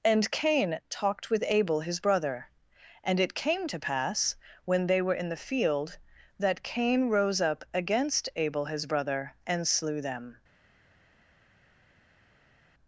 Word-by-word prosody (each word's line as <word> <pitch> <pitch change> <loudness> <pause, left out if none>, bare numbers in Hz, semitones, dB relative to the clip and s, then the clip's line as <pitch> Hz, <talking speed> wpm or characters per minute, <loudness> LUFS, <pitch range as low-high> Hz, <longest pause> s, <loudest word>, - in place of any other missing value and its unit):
"And 220 -1 +4
Cain 280 - +2
talked 200 0 -2
with 220 -2 +1
Abel 200 -8 +2
his 175 +2 -3
brother: 155 -11 0 0.5
and 185 0 +1
it 185 -2 +2
came 335 +5 0
to 290 - -5
pass, 135 +6 0 0.3
when 180 -1 +1
they 185 0 +4
were 185 0 +1
in 175 - -4
the 165 -2 -6
field, 155 - -1 0.4
that 195 -2 0
Cain 245 +1 +1
rose 200 -3 +3
up 155 -3 0
against 220 +11 +1
Abel 150 -2 0
his 150 0 -4
brother, 140 -2 -2
and 175 -1 -1
slew 155 -2 +2
them." 120 -4 -8
180 Hz, 135 wpm, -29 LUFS, 150-210 Hz, 0.5 s, And